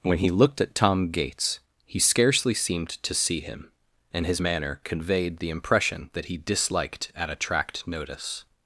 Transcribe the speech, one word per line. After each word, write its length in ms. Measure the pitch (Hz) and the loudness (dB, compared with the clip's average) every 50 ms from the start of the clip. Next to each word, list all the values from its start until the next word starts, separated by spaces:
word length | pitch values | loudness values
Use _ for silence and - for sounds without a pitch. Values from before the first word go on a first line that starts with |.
| - | 4
When 140 | 90 87 | 2 2
he 140 | 80 92 90 | 4 4 2
looked 300 | 87 98 127 143 - - | 6 6 4 4 4 -2
at 160 | 98 - _ | -2 -2 _
Tom 360 | - 110 101 95 95 92 85 | 4 4 4 6 4 2 0
Gates 480 | 82 87 71 67 - - - - - - _ _ _ _ _ | 0 -2 -2 -2 -4 -4 -4 -4 -4 -6 _ _ _ _ _
he 140 | _ - 87 | _ -2 0
scarcely 540 | - - - - 120 135 139 - - 127 110 | 2 2 4 6 4 6 4 2 0 0 0
seemed 360 | - - - 92 85 82 - | 0 -2 -2 -2 -2 -2 -6
to 260 | - - - - 92 | -8 -10 -8 -4 -2
see 260 | - - - 87 - | -2 0 0 -2 -2
him, 300 | - - - - - - _ _ _ _ _ _ _ _ - | -4 -8 -12 -12 -14 -18 _ _ _ _ _ _ _ _ -4
and 140 | 85 82 | -4 -2
his 160 | 85 90 87 | 0 0 0
manner 400 | 90 87 85 82 73 71 76 - | 0 0 0 0 -2 -4 -6 -8
conveyed 560 | _ - - 80 80 90 98 92 90 87 82 82 | _ -6 -6 -6 0 0 0 0 0 -2 -4 -4
the 120 | 87 82 | -6 -4
impression 600 | 80 82 - - 120 104 - - 98 80 69 - - | -4 -6 0 2 2 2 2 0 -4 -6 -12 -8 -8
that 100 | - - | -8 -6
he 120 | - 90 | -6 -8
disliked 760 | 80 - - 101 - - - 92 87 73 67 - - - - _ | -6 -2 0 0 0 0 0 0 -2 -2 -2 -6 -10 -12 -12 _
at 160 | - 85 76 | -6 -6 -6
attract 560 | 76 - - - 85 78 - - - - - | -4 -6 -4 0 0 0 0 -2 -8 -10 -8
notice. 580 | 87 85 80 73 - - - - - - - - _ _ _ _ | -6 -6 -6 -6 -8 -10 -10 -10 -10 -10 -10 -14 _ _ _ _